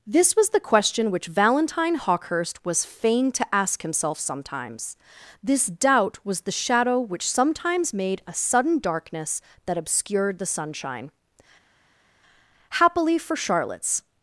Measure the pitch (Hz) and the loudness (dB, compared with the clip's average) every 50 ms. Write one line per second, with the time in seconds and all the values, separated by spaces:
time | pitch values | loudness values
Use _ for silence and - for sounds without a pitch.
0 | _ 214 208 330 359 - - 440 427 - - 403 - - 226 214 202 - - - | _ 2 2 4 4 6 4 4 2 4 2 -2 2 4 4 4 4 2 -2 0
1 | 220 220 185 175 - 175 160 196 202 220 254 294 320 302 - 330 330 339 339 277 | 0 0 -2 -2 -4 -2 2 4 4 4 4 4 0 0 0 0 0 2 0 0
2 | - - 175 170 - - 175 170 170 - - - _ 175 170 - - - - - | 0 0 0 0 -2 -4 -2 -2 -2 -4 -8 -8 _ -4 -2 -2 -4 -6 -6 0
3 | - 220 226 247 262 262 240 - - - - 202 196 185 - - - 160 160 - | 2 2 2 4 2 0 0 -2 -2 0 0 0 0 0 -4 -6 -6 -4 -4 -2
4 | - 151 156 - - - 139 139 139 - 143 135 123 113 113 110 - - - _ | -2 -2 -4 -4 -6 -6 -6 -8 -8 -10 -10 -10 -8 -10 -12 -12 -12 -14 -14 _
5 | _ - - - - - - _ - 196 277 262 - 202 170 - - 269 269 247 | _ -20 -20 -20 -20 -20 -20 _ 0 0 2 2 2 -2 0 2 4 6 6 6
6 | 196 220 - - _ 196 190 - _ 202 - - - - 247 240 240 247 247 254 | 4 2 -2 -8 _ -6 -6 -4 _ -6 -6 -4 0 2 2 2 4 2 2 0
7 | 254 208 175 170 - - - 254 262 302 311 - - 339 349 359 339 - - 196 | 0 -2 -6 -4 -4 -2 2 2 2 2 2 0 -2 -2 0 0 0 -2 -2 -2
8 | 190 190 190 - _ - 165 - - - - 240 254 320 339 285 - 180 165 165 | -2 -2 -2 -4 _ -10 -6 -4 -2 2 2 2 4 2 0 0 0 -2 -2 -2
9 | _ - - 160 156 - - - _ _ - _ _ - 175 170 160 156 - - | _ -6 -8 -8 -6 -6 -8 -8 _ _ -20 _ _ -4 -4 -4 -2 -2 -4 -4
10 | - - 202 196 196 202 190 175 196 - - - 156 151 151 - - 139 127 117 | -2 -2 -2 0 0 0 -2 -4 -6 -6 -4 -6 -6 -8 -8 -8 -8 -8 -8 -10
11 | 117 - _ _ _ _ _ _ _ _ _ _ _ _ _ _ _ _ _ _ | -12 -14 _ _ _ _ _ _ _ _ _ _ _ _ _ _ _ _ _ _
12 | _ _ _ _ _ _ _ _ _ _ _ _ _ _ - - 339 339 349 349 | _ _ _ _ _ _ _ _ _ _ _ _ _ _ 2 4 4 4 4 2
13 | 330 320 330 320 - - 320 - - - 185 170 135 104 92 82 - - - - | 2 2 0 0 0 -4 -6 -4 -2 0 0 0 0 -2 -6 -6 -4 -4 -4 -4
14 | _ _ _ _ | _ _ _ _